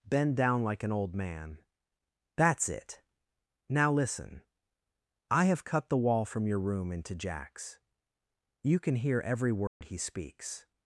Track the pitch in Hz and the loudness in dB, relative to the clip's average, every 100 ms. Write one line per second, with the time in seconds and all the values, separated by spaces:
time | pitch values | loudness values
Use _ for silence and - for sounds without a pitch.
0 | - 139 147 131 127 123 110 107 107 104 | 0 0 2 4 2 2 0 -2 -2 0
1 | 98 95 92 80 80 78 _ _ _ _ | -2 -2 -4 -6 -10 -14 _ _ _ _
2 | _ _ _ - 165 151 - 64 - - | _ _ _ 2 4 4 -4 -6 -10 -20
3 | _ _ _ _ _ _ _ 143 147 143 | _ _ _ _ _ _ _ 2 4 4
4 | 123 - - 71 _ _ _ _ _ _ | 0 -4 -10 -14 _ _ _ _ _ _
5 | _ _ _ 147 185 175 - 160 - 135 | _ _ _ 4 4 2 0 -2 2 2
6 | 120 113 107 113 107 101 95 98 90 87 | 4 2 0 -2 0 0 0 -2 -2 -6
7 | 78 87 95 76 69 - - - _ _ | -8 -8 -6 -6 -10 -14 -16 -18 _ _
8 | _ _ _ _ _ _ 135 175 - 127 | _ _ _ _ _ _ 0 2 2 0
9 | 135 123 - 120 123 104 101 _ - 90 | 0 0 0 0 0 0 -2 _ -12 -8
10 | - 98 76 _ - - _ _ | -6 -8 -10 _ -14 -14 _ _